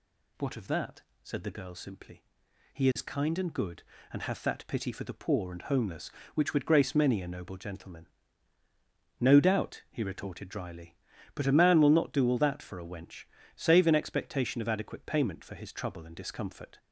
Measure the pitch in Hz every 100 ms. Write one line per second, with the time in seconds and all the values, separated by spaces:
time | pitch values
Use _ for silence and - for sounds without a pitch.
0 | _ _ _ _ 135 117 95 165 127 -
1 | _ _ - 107 98 95 92 90 - 95
2 | - - _ _ _ _ _ - 131 -
3 | - 143 147 165 180 139 95 87 _ -
4 | - 107 - 117 139 123 - 131 - -
5 | 113 - - 135 90 87 - 139 107 80
6 | - - - - 151 143 - 156 135 147
7 | 147 104 90 90 90 95 107 95 98 85
8 | 82 _ _ _ _ _ _ _ _ _
9 | _ _ 123 143 165 190 - - _ -
10 | 98 95 101 90 95 101 90 85 85 _
11 | _ - - - 139 143 180 170 147 160
12 | 175 143 123 123 147 - - 90 85 85
13 | 82 - - _ - - - 175 165 156
14 | - 143 - 135 123 117 110 107 110 -
15 | - 156 120 80 - 87 101 - 113 90
16 | 80 85 - - 101 - 90 - _